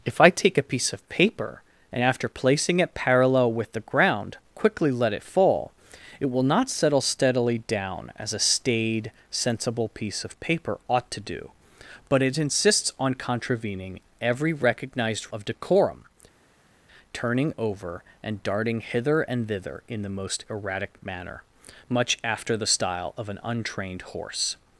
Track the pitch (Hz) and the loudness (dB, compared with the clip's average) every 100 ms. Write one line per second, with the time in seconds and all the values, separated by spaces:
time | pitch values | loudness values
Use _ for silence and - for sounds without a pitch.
0 | - - 165 - 190 147 - 127 - 113 | -6 6 6 8 2 2 -2 -4 -4 -6
1 | _ - 202 - 110 - _ _ _ - | _ 2 2 2 -10 -10 _ _ _ 0
2 | 123 127 - - 131 151 - 175 160 - | 2 2 -4 0 2 4 2 2 0 0
3 | - 127 131 131 123 113 107 113 - 135 | 2 6 6 4 4 0 -4 -8 -2 2
4 | 185 110 98 - _ - 220 - 156 120 | 4 2 -6 -14 _ 0 0 2 0 2
5 | 117 104 - - 185 90 - _ - - | 0 0 -2 4 4 4 -2 _ -20 -20
6 | - - 139 127 131 180 254 - 160 139 | -20 -6 -2 2 4 2 0 2 4 4
7 | - - 135 127 120 117 - 104 95 87 | 2 2 2 4 2 0 -2 -4 -2 -8
8 | 58 - 101 107 - - 131 113 113 113 | -12 -12 -8 -2 0 2 2 2 0 -2
9 | 113 - _ - 123 113 - 117 110 - | -6 -16 _ -4 -2 -2 -2 -2 -4 -4
10 | 107 - - - - 165 - 101 - 123 | -6 -6 -10 -10 -4 -2 -2 -6 0 -2
11 | - - 104 85 - _ _ - - - | -2 -12 -8 -10 -10 _ _ -20 -20 -20
12 | _ 135 131 143 147 - 202 208 - - | _ 2 2 0 0 4 4 4 0 -2
13 | 131 127 - 123 - 120 113 95 92 90 | -2 0 -2 -2 0 -2 -2 -8 -10 -14
14 | _ _ 117 123 160 151 127 113 131 131 | _ _ -2 0 -2 2 2 2 -6 -2
15 | 113 107 - 110 104 - - 185 131 64 | -2 -2 -6 -8 -8 -8 2 4 4 -2
16 | - _ - _ _ _ _ _ _ - | -20 _ -20 _ _ _ _ _ _ -20
17 | _ - 120 123 151 - 110 98 90 87 | _ -6 -2 0 0 -2 -4 -4 -10 -12
18 | - _ 107 104 - 101 113 113 - 120 | -16 _ -8 -6 -2 0 0 -2 -2 -2
19 | 131 156 - 123 110 101 85 67 - 117 | 0 0 0 -4 -2 -4 -6 -12 -10 -8
20 | 101 98 95 - - 110 101 95 98 _ | -6 -6 -6 -6 -6 -8 -4 -6 -6 _
21 | 95 90 90 64 _ _ - - - 123 | -10 -10 -10 -14 _ _ -20 -20 -2 0
22 | 120 - 117 110 - 110 104 - 95 90 | 0 -2 -2 -4 -2 -2 0 0 0 -2
23 | 85 - 104 98 113 117 107 - 95 92 | -6 -8 -10 -8 -4 -4 -4 -6 -8 -8
24 | - - - - - - _ | -10 -10 -8 -4 -6 -6 _